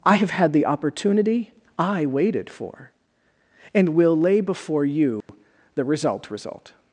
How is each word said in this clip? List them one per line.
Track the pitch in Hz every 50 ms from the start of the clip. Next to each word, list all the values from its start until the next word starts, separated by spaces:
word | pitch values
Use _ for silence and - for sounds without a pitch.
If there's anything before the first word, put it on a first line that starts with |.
| _
I | 175
have | 185 170 214 170
had | - 190 180 156
the | 147 151 143
opportunity | 123 147 143 - 147 139 - - 202 202 214 208 220 226 240 226 _ _ _ _ _ _
I | - 165 190 202 180 151
waited | 139 131 139 170 220 185 107 87 -
for; | - - 113 87 - - 135 - _ _ _ _ _ _ _ _ _ _ _ _ _ _ - - -
and | 214 185 170 156
will | 165 170 165 165
lay | 156 165 185 196 214
before | 196 185 190 - - - 156 147 143
you | 143 143 156 151 135 113 107 - - - _ _ _ _ _ _ _ _
the | 147
result | 131 131 151 151 - 139 101 - - -
result. | 107 101 - - - - _ - _ _ _ _